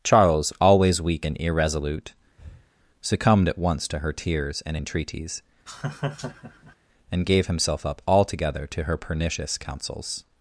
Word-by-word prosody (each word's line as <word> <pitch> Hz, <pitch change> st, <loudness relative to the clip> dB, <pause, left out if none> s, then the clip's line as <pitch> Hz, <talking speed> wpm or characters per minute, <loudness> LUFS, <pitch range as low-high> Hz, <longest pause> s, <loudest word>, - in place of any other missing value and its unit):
Charles, 85 Hz, -10 st, +6 dB
always 95 Hz, -1 st, +7 dB
weak 80 Hz, -2 st, -2 dB
and 75 Hz, -, -3 dB
irresolute, 80 Hz, -2 st, -1 dB, 0.9 s
succumbed 100 Hz, -6 st, +4 dB
at 85 Hz, -, -2 dB
once 85 Hz, -4 st, -1 dB
to -, -, -5 dB
her 75 Hz, 0 st, -4 dB
tears 75 Hz, -3 st, -4 dB
and 80 Hz, 0 st, -6 dB
entreaties, 80 Hz, +2 st, -6 dB, 1.7 s
and 90 Hz, 0 st, -1 dB
gave 95 Hz, -1 st, +4 dB
himself 85 Hz, -4 st, 0 dB
up -, -, -5 dB
altogether 100 Hz, +1 st, +2 dB
to -, -, -6 dB
her -, -, -2 dB
pernicious 80 Hz, 0 st, -3 dB
counsels. -, -, -8 dB
80 Hz, 125 wpm, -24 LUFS, 80-95 Hz, 1.7 s, always